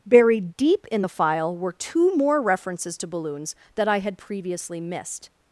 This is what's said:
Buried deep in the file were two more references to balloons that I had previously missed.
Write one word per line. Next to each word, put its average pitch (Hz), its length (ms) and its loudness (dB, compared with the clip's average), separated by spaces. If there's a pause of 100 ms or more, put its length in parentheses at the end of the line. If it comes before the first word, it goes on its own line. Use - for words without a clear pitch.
Buried 226 520 6
deep 320 340 2
in 214 120 0
the 185 80 -2
file 160 440 0
were 175 200 -6
two 349 420 0
more 285 260 2
references 185 560 -2
to 180 100 -8
balloons 156 460 -8 (200)
that 208 140 -2
I 202 120 0
had 196 180 -6
previously 180 640 -8
missed. 170 520 -10 (200)